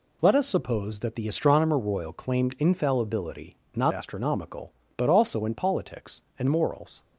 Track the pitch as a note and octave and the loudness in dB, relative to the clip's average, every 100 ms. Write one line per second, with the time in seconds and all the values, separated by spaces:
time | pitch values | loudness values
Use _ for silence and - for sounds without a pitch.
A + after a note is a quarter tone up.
0 | _ _ F3 C4 - F3 - A2+ G2+ G#2 | _ _ 4 4 2 0 0 -2 -2 -4
1 | A2+ - G#2+ - D3 D3 D#3+ D3 G#2 G2 | -4 -4 -2 2 4 4 4 0 0 -2
2 | D#2+ - - B2+ B2+ - D#3+ F3+ C#3+ C3 | -4 -8 -2 0 0 0 0 2 2 0
3 | A2 A2 E2 D2 D#2+ _ _ A#2 C3 F#3 | 0 -2 -4 -8 -14 _ _ 0 0 0
4 | - G2 B2+ A#2+ E2+ - - _ _ - | -8 -6 -2 -2 -4 -10 -12 _ _ -2
5 | B2 F3+ A3+ A2+ G#2+ A2 F#3+ D#3+ - - | 4 4 4 0 -2 -2 -2 -2 -6 -14
6 | - - _ _ B2+ D#3+ C3 - - - | -14 -16 _ _ 0 2 0 -4 -14 -18
7 | _ | _